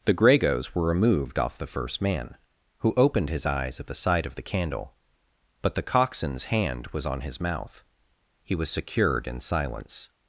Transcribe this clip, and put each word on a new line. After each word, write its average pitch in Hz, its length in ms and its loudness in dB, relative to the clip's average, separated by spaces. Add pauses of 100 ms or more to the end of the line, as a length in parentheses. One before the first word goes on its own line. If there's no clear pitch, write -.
The 104 80 4
gregos 90 600 4
were 82 140 0
removed 85 500 2
off 60 200 -2
the 71 100 -8
first - 340 -6
man, 85 340 -2 (440)
who 113 180 0
opened 127 320 2
his 73 160 -2
eyes 67 340 -2
at 69 80 -10
the - 60 -8
sight 87 320 2
of - 100 -8
the - 60 -8
candle, 73 520 -4 (680)
but - 140 0
the 85 60 -2
coxswain's - 640 0
hand 78 420 -2
was 78 180 -6
on 69 160 -2
his 69 180 -8
mouth 85 440 -6 (680)
he 95 60 0
was 80 160 0
secured 80 560 0
in 62 120 -6
silence. 65 680 -4 (180)